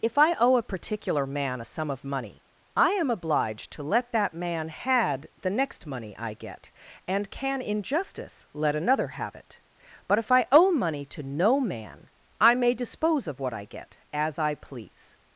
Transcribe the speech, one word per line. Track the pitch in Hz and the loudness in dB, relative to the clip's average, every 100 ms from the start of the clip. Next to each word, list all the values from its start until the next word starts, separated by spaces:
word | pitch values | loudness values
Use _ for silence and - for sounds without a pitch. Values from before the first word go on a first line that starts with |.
If | 226 - | 0 2
I | 311 339 | 2 4
owe | 247 254 | 4 4
a | |
particular | - 185 - 214 - 151 135 | 0 -6 -4 -4 0 0 0
man | 143 139 127 | -2 -2 -4
a | |
sum | 117 - 151 | -6 -4 -4
of | 135 | -4
money, | 139 139 110 80 _ _ _ - | -4 -4 -6 -14 _ _ _ 2
I | 277 | 2
am | 403 285 | 2 0
obliged | 214 160 143 113 107 - | -2 2 2 2 -4 -8
to | - | -8
let | 143 220 - | 0 0 0
that | 226 208 | 0 0
man | 170 175 170 160 | -2 -4 -2 -4
had | - 247 320 180 135 135 _ | -6 0 2 2 -2 -6 _
the | 185 | -2
next | 208 269 - 151 | -2 -2 -4 -6
money | 127 110 - | -8 -8 -8
I | 113 | -8
get, | 110 107 - - _ - - - | -6 -10 -12 -16 _ -20 -14 -4
and | 196 208 | -4 -4
can | - 269 269 | -6 -4 -4
in | 220 208 | -2 -4
justice | 196 302 381 - 101 - - | 0 -2 -2 -8 -8 -10 -10
let | 147 151 | -2 0
another | 151 185 262 139 | 0 2 0 0
have | 139 107 | -4 -8
it: | - - - _ _ - - - | -8 -20 -20 _ _ -20 -20 0
but | 208 | 0
if | 220 | 4
I | 254 - | 2 8
owe | 302 381 | 8 8
money | 320 175 147 143 | 4 0 -2 -6
to | - | -8
no | 135 143 196 277 | -4 2 4 4
man, | 247 117 101 73 - _ _ _ | 0 -4 -8 -14 -20 _ _ _
I | 226 | 4
may | 247 247 | 6 2
dispose | 240 247 - 330 302 170 | 2 -4 0 0 2 -2
of | 135 | -4
what | 131 | -4
I | 107 | -4
get | 104 87 - - _ | -8 -12 -14 -20 _
as | 147 156 151 | -2 -2 0
I | 151 | -2
please. | 151 - 127 107 - - - _ | -2 -8 -12 -12 -16 -18 -18 _